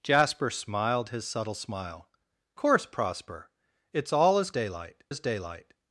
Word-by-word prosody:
Jasper 145 0 +5
smiled 110 +3 -1
his 115 -2 -6
subtle 110 -1 -4
smile. 90 -5 -9 0.5
"Course, - - +4
Prosper. - - -6 0.4
It's - - -3
all 175 +6 +7
as 195 -1 0
daylight 90 - -6
as 145 0 -8
daylight." 90 - -6
110 Hz, 130 wpm, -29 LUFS, 95-145 Hz, 0.5 s, all